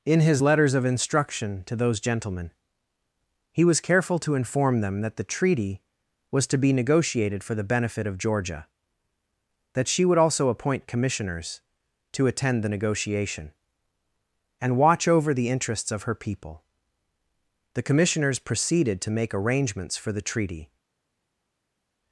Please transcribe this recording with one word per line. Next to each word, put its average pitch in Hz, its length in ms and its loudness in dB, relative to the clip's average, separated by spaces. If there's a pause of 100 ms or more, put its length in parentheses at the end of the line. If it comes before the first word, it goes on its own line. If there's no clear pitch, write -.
In 160 180 4
his 156 200 4
letters 147 340 4
of 127 120 2
instruction 120 800 -2
to 123 100 -6
those 117 240 0
gentlemen, 98 540 -4 (960)
he 165 140 2
was 165 160 2
careful 180 380 2
to 151 140 -2
inform 131 460 0
them 101 220 -2
that 110 160 -6
the 104 80 -6
treaty 113 560 -2 (500)
was 135 160 0
to 143 100 0
be 135 140 4
negotiated 123 720 0
for 117 100 -6
the 107 120 -4
benefit 113 420 -2
of 95 100 -6
Georgia; 92 500 -4 (1040)
that 127 160 0
she 180 160 2
would 175 120 6
also 156 300 4
appoint 131 400 -2
commissioners 107 720 -4 (540)
to 135 140 2
attend 123 360 0
the 107 60 -2
negotiation, 104 840 -4 (1080)
and 123 160 0
watch 160 280 4
over 156 280 2
the 123 160 -2
interests 123 420 -4
of 104 120 -6
her 113 120 -4
people. 80 480 -10 (1080)
The 123 80 -4
commissioners 143 580 2
proceeded 120 640 0
to - 80 -6
make 113 240 -2
arrangements 104 640 -2
for 107 160 -6
the 101 80 -4
treaty 90 500 -6 (1400)